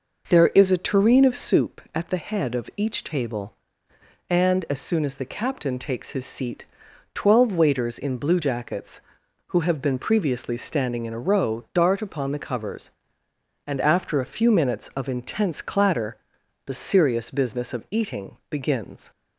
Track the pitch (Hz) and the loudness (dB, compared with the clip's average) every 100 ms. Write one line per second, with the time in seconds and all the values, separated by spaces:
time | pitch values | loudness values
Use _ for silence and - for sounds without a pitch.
0 | _ _ - 170 170 196 190 180 - 202 | _ _ 4 6 6 6 4 2 2 4
1 | 208 254 269 240 - 170 117 - - 160 | 6 6 6 2 2 2 2 -6 -8 -6
2 | - 175 - 214 131 120 - - 214 - | -4 -6 -4 -4 -2 -4 -6 -4 -4 -4
3 | - 147 117 110 101 _ _ _ _ _ | -6 -6 -4 -6 -8 _ _ _ _ _
4 | _ _ _ 175 185 185 - 143 - 165 | _ _ _ 0 2 2 0 -4 -2 -2
5 | 147 - 127 - 240 269 139 127 - 127 | -2 -4 -10 -4 -6 -4 -4 -4 -4 -6
6 | - 131 127 - 123 - - _ - - | -6 -8 -8 -6 -6 -6 -16 _ -20 -20
7 | _ - 202 220 247 180 156 135 120 - | _ -2 4 6 4 4 4 4 -2 -4
8 | 139 127 143 180 147 120 120 104 - - | -4 -2 0 2 2 -2 -4 -8 -8 -18
9 | _ _ _ _ _ 175 160 151 143 127 | _ _ _ _ _ -2 0 0 0 -2
10 | - 220 160 123 - 120 - 147 127 120 | 2 2 2 -2 -4 -6 -2 -2 0 -2
11 | 117 113 143 202 120 113 - 175 175 190 | -4 -4 0 2 2 -2 -2 0 2 0
12 | 202 151 139 143 - 123 107 92 - _ | -4 -6 -4 -4 -4 -6 -4 -8 -14 _
13 | _ _ _ _ _ _ - 139 147 180 | _ _ _ _ _ _ -8 -2 2 2
14 | - 147 123 - 233 202 131 107 - - | 0 -4 -4 0 2 4 2 -2 -6 -6
15 | 135 123 - - 202 151 - 196 202 135 | -4 -6 -6 -2 -2 -2 -4 0 2 0
16 | 107 - _ _ _ _ - 127 - 196 | -4 -10 _ _ _ _ -10 -8 2 4
17 | 147 117 - 139 123 123 120 120 - 220 | 4 0 -2 -2 -2 -2 -6 -8 -4 -4
18 | 220 110 98 - _ 147 143 127 - 101 | -2 -6 -10 -16 _ -4 -2 -2 -4 -14
19 | - _ _ | -20 _ _